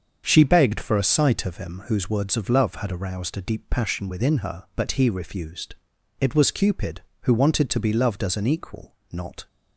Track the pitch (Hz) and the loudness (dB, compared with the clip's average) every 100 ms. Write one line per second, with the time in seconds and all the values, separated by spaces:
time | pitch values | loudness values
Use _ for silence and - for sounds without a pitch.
0 | _ _ - 156 143 175 127 104 - 107 | _ _ 4 4 6 6 4 0 -2 0
1 | 98 - 147 110 95 - 87 90 - 107 | 0 2 2 2 -4 -6 -10 -10 -4 -4
2 | 92 107 98 117 98 127 110 - 101 87 | -2 -4 -2 -4 0 2 2 -2 -6 -4
3 | 92 92 90 98 90 110 _ - 117 - | -4 -6 -6 -6 -4 -4 _ 0 0 -2
4 | 98 90 123 147 90 82 - - 107 - | -6 0 2 2 -2 -8 -8 -4 -2 2
5 | 127 92 85 95 78 80 - - _ _ | 2 2 -4 -6 -8 -10 -14 -16 _ _
6 | _ _ 131 151 143 - 202 - 92 80 | _ _ 0 4 2 2 0 2 -4 -6
7 | - _ - 113 143 156 143 117 107 113 | -18 _ 0 4 4 2 0 0 0 2
8 | 127 107 - 107 107 160 - - - _ | 0 0 -4 -2 -2 -2 -6 -14 -16 _
9 | _ 87 90 - - _ _ | _ -8 -8 -12 -20 _ _